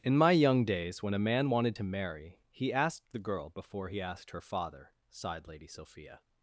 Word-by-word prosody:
"In 130 +2 +4
my 160 +3 +9
young 135 -8 +7
days 90 -4 -3
when 100 -1 -1
a 100 - 0
man 120 +6 +2
wanted 120 -2 +2
to 115 - -8
marry 90 -3 -6
he 130 0 -3
asked 145 -1 -1
the 120 - -7
girl 100 - -5
before 95 -2 -9
he 100 0 -5
asked 90 -1 -9
her - - -9
father," - - -7 0.2
sighed 80 -1 -8
Lady 80 0 -16
Sophia. - - -17
105 Hz, 205 wpm, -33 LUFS, 90-130 Hz, 0.2 s, my